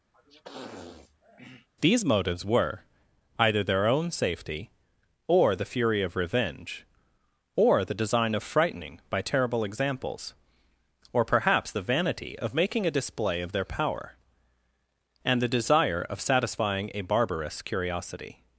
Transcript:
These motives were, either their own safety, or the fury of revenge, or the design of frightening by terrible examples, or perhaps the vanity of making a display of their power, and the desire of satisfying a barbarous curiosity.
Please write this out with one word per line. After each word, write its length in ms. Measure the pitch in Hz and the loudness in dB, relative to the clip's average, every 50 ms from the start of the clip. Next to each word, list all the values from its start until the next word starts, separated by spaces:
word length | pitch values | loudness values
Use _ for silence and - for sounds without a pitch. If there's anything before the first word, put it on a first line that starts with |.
| _ _ _ _ _ _ 143 151 _ - 139 139 127 110 113 92 87 85 85 80 - _ _ _ _ _ - - 127 123 131 - _ _ _ _ | _ _ _ _ _ _ -20 -20 _ -16 -14 -14 -14 -14 -14 -14 -14 -16 -18 -20 -20 _ _ _ _ _ -20 -20 -20 -20 -20 -20 _ _ _ _
These 220 | - 160 226 247 214 | 2 4 4 4 4
motives 400 | 143 113 101 87 95 87 87 - | 4 2 4 4 0 -2 -4 -2
were, 400 | 98 113 117 90 71 - - _ _ _ _ _ _ _ _ _ _ _ | 2 2 2 2 2 -4 -10 _ _ _ _ _ _ _ _ _ _ _
either 260 | - 117 110 107 104 98 | 2 2 4 4 2 2
their 240 | 101 98 95 101 | 2 2 4 4
own 240 | 113 127 151 165 170 | 4 2 2 0 -4
safety, 600 | - - 120 92 85 - - - 78 76 - _ _ _ _ _ _ _ _ _ _ _ _ | -4 -2 -2 -2 -2 -4 -6 -8 -8 -8 -8 _ _ _ _ _ _ _ _ _ _ _ _
or 280 | - 170 185 156 113 95 | 2 4 4 6 4 2
the 160 | 90 101 - | 0 -4 -4
fury 300 | - 127 117 113 110 101 | -2 0 0 2 2 0
of 160 | 98 90 - | 0 0 0
revenge, 680 | 95 87 85 - 123 113 85 69 - 87 - - - - _ _ _ _ _ _ _ _ _ _ _ _ _ _ | -2 -2 0 0 0 0 0 -4 -8 -12 -12 -12 -12 -16 _ _ _ _ _ _ _ _ _ _ _ _ _ _
or 300 | - 202 247 175 110 95 | 2 4 6 6 4 4
the 100 | - 104 | 0 0
design 400 | 92 110 107 - 117 113 110 110 | -2 0 2 2 2 2 2 0
of 80 | 104 | -2
frightening 580 | - - - 151 165 - - 87 82 71 69 - _ _ | -4 0 2 2 2 2 -2 -8 -12 -12 -16 -18 _ _
by 120 | - 98 | -4 -4
terrible 420 | - - - 135 127 117 120 117 110 | -2 0 0 0 0 2 0 -2 -2
examples, 680 | 101 98 - 135 143 131 127 - 71 55 - - - - _ _ _ _ _ _ _ _ _ _ _ _ _ _ - - | -2 -2 -2 -2 -2 -2 -4 -4 -8 -8 -8 -12 -16 -18 _ _ _ _ _ _ _ _ _ _ _ _ _ _ 0 2
or 100 | 123 113 | 2 4
perhaps 480 | - - 117 - 190 190 123 - - | 4 4 4 4 4 2 2 0 -2
the 140 | - 107 | -4 -4
vanity 560 | - 107 123 156 185 165 117 - - 62 60 - | 0 2 0 2 2 -2 -2 -4 -8 -10 -8 -6
of 160 | - 110 113 | -6 -2 0
making 320 | 151 180 202 - 233 196 | 0 0 0 0 -2 -2
a 60 | 170 | 0
display 480 | 139 139 - - _ - 110 98 87 87 | 0 -2 -4 -4 _ -2 0 0 0 0
of 120 | 87 87 | -2 -2
their 120 | 101 98 95 | -2 -4 -4
power, 520 | - - - 156 135 78 55 - - - _ _ _ _ _ _ _ _ _ _ _ _ _ _ _ _ _ _ _ _ _ _ | -2 -2 -2 -2 -2 -2 -4 -8 -12 -18 _ _ _ _ _ _ _ _ _ _ _ _ _ _ _ _ _ _ _ _ _ _
and 180 | 131 127 123 | 0 2 2
the 60 | 123 117 | 2 2
desire 540 | 131 120 110 - 147 160 160 107 85 87 | 0 0 2 4 2 4 4 2 -2 -2
of 180 | 98 - 101 - | -4 -6 -8 -6
satisfying 680 | - - 135 127 123 110 - - 113 101 98 98 98 104 - | -2 2 2 2 2 0 -2 -2 -2 0 0 -2 -4 -4 -6
a 60 | 104 | -8
barbarous 600 | 95 90 104 113 120 101 - 82 76 76 - - | -2 0 2 2 2 0 -2 -4 -4 -6 -8 -10
curiosity. 840 | - - 110 95 90 90 87 87 - - - 87 - - - _ _ _ _ | -8 -4 -4 -2 -2 -2 -4 -4 -6 -8 -12 -10 -12 -14 -14 _ _ _ _